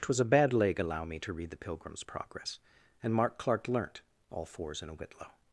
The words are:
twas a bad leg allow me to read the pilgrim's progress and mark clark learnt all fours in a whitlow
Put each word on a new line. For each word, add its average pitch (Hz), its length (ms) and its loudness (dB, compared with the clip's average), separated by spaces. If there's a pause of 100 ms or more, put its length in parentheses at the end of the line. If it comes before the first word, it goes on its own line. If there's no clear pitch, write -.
twas 127 180 0
a 127 60 6
bad 143 260 6
leg 104 280 4
allow 82 260 -2
me 82 140 -6
to 95 140 -6
read 82 180 -8
the 82 60 -14
pilgrim's - 460 -10
progress - 580 -10 (440)
and 113 100 0
mark 113 240 2
clark 113 300 2
learnt 120 340 -2 (300)
all 85 140 -6
fours 76 360 -8
in 78 80 -10
a 78 40 -10
whitlow - 340 -12 (260)